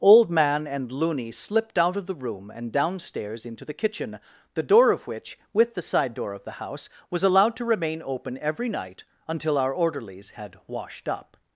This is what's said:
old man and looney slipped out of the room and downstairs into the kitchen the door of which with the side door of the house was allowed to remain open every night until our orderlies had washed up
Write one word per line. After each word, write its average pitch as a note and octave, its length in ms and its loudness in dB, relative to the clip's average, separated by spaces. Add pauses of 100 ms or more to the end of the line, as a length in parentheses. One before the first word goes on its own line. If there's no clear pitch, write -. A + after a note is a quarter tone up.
old G3+ 300 10
man D3+ 340 2
and C3+ 260 -4
looney C#3 400 -2
slipped - 460 -2
out F3+ 180 2
of G3 120 -6
the F#3 80 -4
room G#2+ 340 -8
and A2+ 220 -8
downstairs C3 760 -4
into A#2 200 -10
the D3 80 -8
kitchen B2+ 440 -4 (380)
the D#3+ 80 -2
door A3 280 6
of - 140 -2
which - 320 -10 (160)
with A#3 220 2
the F#3 60 -4
side C#3 340 0
door A2 180 -4
of G2 100 -10
the G#2+ 100 -10
house A2+ 360 -8 (220)
was F3 120 0
allowed G3 340 4
to A#3+ 80 -6
remain E3+ 380 -2
open C3 360 -6
every D#3 280 -2
night G2 360 -6 (240)
until D#3 320 0
our C3 120 0
orderlies C#3 600 -4
had G#2 340 -12
washed - 420 -8
up - 300 -8 (180)